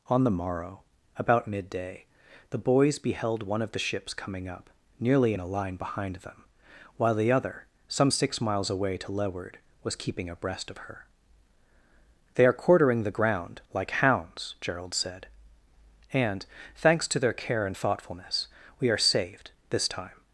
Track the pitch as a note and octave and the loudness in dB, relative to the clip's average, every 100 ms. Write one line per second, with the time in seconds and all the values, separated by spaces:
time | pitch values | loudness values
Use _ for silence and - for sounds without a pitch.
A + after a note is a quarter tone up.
0 | - B2+ B2+ F2+ F2+ F2 F2+ F#2+ _ _ | 2 2 4 2 -2 -4 -8 -14 _ _
1 | _ - - A#2 - G2+ F#2 F#2 F2+ G2 | _ -6 2 2 2 -8 -6 -8 -8 -12
2 | _ _ _ - _ A#2+ C3 B2+ D3 D3 | _ _ _ -20 _ -4 4 6 6 4
3 | B2 - A#2 A2+ G2 G#2+ A2 F#2+ - G2 | -4 -2 -2 -2 -2 -2 -2 -4 -4 -6
4 | - - - F#2+ F#2 F2+ - _ _ _ | -8 -10 -8 -8 -8 -12 -16 _ _ _
5 | A#2 C#3 A#2+ G2+ F2+ G2 F#2+ F#2 - - | 2 4 4 2 -2 -4 -4 -6 -8 -6
6 | G2 F#2 - - _ _ _ - - - | -6 -8 -14 -20 _ _ _ -20 -20 -2
7 | A2+ A2 A2 C3 G2 - - _ _ - | 0 2 4 2 0 -10 -18 _ _ 2
8 | C#3 - C#3 - A2+ G2+ G2 F#2+ G2 F#2 | 4 4 -2 0 -2 0 -2 -2 -2 -2
9 | - G2 G2+ F2+ F2+ - _ _ A2+ - | -6 -4 -4 -4 -14 -18 _ _ -8 -6
10 | - - F2 E2+ F#2+ F#2 - - - - | -6 -6 -8 -6 -6 -6 -10 -14 -14 -16
11 | - _ _ _ _ _ _ _ _ _ | -20 _ _ _ _ _ _ _ _ _
12 | _ _ _ - B2+ - - F3 C#3 A#2 | _ _ _ 6 6 6 6 6 6 4
13 | G#2 G2+ A2 F#2+ E2+ - - G2 F#2+ - | -2 2 2 2 -4 -14 -8 -6 -4 2
14 | C3+ A2+ E2 - - - - F2 F2+ - | 4 4 -2 -12 -14 -8 -8 -8 -6 -6
15 | F#2 F#2 - - - - _ _ - _ | -6 -10 -18 -20 -20 -20 _ _ -20 _
16 | _ C#3 A#2 G2 - - - - D#3+ D#3+ | _ 0 0 -2 -10 -18 -20 2 4 4
17 | - C#3+ B2 - - A#2 G2 F#2+ G#2 G2+ | 0 0 0 -2 -4 -2 -2 -2 -2 -2
18 | - F2 - - - - - - B2 G#2+ | -6 -14 -6 -6 -6 -14 -20 -2 0 4
19 | - A#2 F#2 - - _ _ G#2 - - | 2 2 -2 -10 -20 _ _ -2 -2 -4
20 | F#2 - _ | -10 -18 _